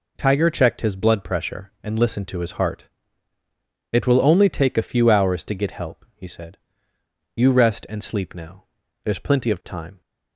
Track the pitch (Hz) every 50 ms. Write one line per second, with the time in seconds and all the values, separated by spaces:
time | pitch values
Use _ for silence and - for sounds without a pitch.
0 | _ _ _ - - 135 139 139 160 170 - - 135 120 - - 117 110 95 95
1 | 101 110 113 101 - - 95 85 - - - 95 95 - _ _ - 104 110 110
2 | 117 113 - 104 98 - - 87 87 85 - - 95 85 80 _ - _ _ _
3 | _ _ _ _ _ _ _ _ _ _ _ _ _ _ _ _ _ _ - 120
4 | - 127 123 127 104 143 165 190 202 190 - - 139 131 _ 113 107 - - 120
5 | 120 117 107 101 98 95 92 87 - - 107 92 104 92 - - 90 80 85 _
6 | - _ _ _ 92 87 - - 85 82 - _ _ _ _ _ _ _ _ _
7 | _ _ _ _ _ _ _ - 123 135 127 127 120 113 110 - - - 107 104
8 | - - - 104 92 - - 87 82 80 92 98 _ _ _ _ _ _ _ _
9 | _ 107 101 - - - 139 135 - 120 101 - _ - 98 87 80 85 98 _
10 | _ _ _ _ _ _ _